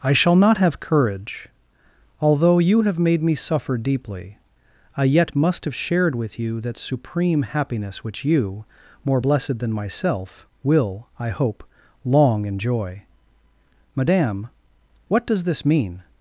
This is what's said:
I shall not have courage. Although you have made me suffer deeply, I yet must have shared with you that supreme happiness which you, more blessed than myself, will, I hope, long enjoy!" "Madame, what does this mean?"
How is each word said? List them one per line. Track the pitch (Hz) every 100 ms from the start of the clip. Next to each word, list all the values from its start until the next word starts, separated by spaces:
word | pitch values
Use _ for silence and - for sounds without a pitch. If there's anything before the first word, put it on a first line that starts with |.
I | 131
shall | 139 175
not | 180 208 190
have | - -
courage. | - 156 120 98 104 - - _ _ _ _ _ _ _
Although | 151 147 170 175
you | 170 220
have | 208 170
made | 170 170
me | 160
suffer | 151 - 156 - 123
deeply, | 117 135 - 95 90 104 _ _ _ _ _ -
I |
yet | 135 147 165
must | 143 160 175
have | 151
shared | - - 175 180
with | 120 113 -
you | 113 113
that | 117 113
supreme | - 127 - 170 175 156
happiness | 117 151 143 117 101 -
which | 113 -
you, | 135 160 101 98 - _ - -
more | 135 131
blessed | 131 143 - 117
than | 117
myself, | 107 101 - 185 107 95 - - _
will, | 131 156 107 95 - -
I | 117
hope, | - 123 - - _ _ _
long | 123 143 139 107
enjoy!" | 104 98 117 120 95 95 - _ _ _ _ _ _ _ _
"Madame, | - 135 185 127 98 113 _ _ _ _ _ _
what | 226 240
does | 208
this | 175 156
mean?" | 143 160 101 90 - _